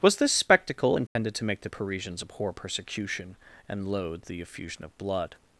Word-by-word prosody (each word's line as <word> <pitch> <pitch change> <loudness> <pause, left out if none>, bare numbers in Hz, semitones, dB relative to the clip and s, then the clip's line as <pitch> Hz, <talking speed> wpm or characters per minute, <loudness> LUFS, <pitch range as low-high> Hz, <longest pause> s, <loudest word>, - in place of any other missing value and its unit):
Was 195 +2 +9
this 285 +5 +5
spectacle 185 - +6
intended 110 -3 -1
to 115 - -2
make 100 -3 -1
the - - -6
Parisians 95 -3 -5
abhor - - -5
persecution 95 -3 -5 0.3
and 100 -1 -6
loathe 90 -4 -4
the 85 0 -8
effusion 85 - -10
of - - -17
blood? 95 0 -3
100 Hz, 170 wpm, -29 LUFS, 95-120 Hz, 0.3 s, Was